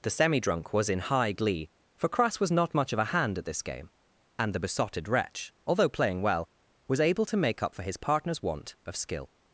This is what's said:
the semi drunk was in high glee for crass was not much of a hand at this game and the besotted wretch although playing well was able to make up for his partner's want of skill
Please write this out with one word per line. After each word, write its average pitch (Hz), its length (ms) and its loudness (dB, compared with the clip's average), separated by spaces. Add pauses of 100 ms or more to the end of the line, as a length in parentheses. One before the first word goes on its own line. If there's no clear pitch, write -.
the 110 60 -2
semi 156 300 4
drunk 90 340 0
was 104 160 2
in 92 100 2
high 120 320 0
glee 92 380 -2 (260)
for - 120 -2
crass 233 320 2
was 185 120 0
not 170 220 2
much 139 200 0
of 110 60 0
a 110 60 2
hand 120 320 0
at 82 80 -8
this 80 160 -6
game 67 280 -10 (480)
and 107 160 0
the 95 60 0
besotted 92 500 -2
wretch - 420 -2 (160)
although 180 220 4
playing 95 320 0
well 90 260 2 (400)
was 135 140 2
able 156 240 4
to - 120 -2
make 135 260 2
up - 120 -2
for 92 100 -10
his 92 140 -4
partner's 151 460 -2
want 78 320 -4 (100)
of - 120 -8
skill 71 320 -6 (240)